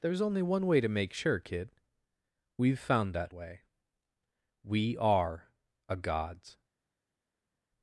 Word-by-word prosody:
There's 175 +4 0
only 205 -2 +1
one 190 +1 +1
way 155 -6 +6
to 115 - +1
make 100 -3 -1
sure, - - +1
kid. 90 +1 -7 0.9
We've 130 +1 +3
found 110 -10 +1
that 85 +1 -4
way. 85 -2 -14 1.0
We 105 +3 0
are 90 -6 +2 0.4
a 95 - -3
Gods." 85 0 -5
105 Hz, 125 wpm, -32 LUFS, 90-135 Hz, 1.0 s, way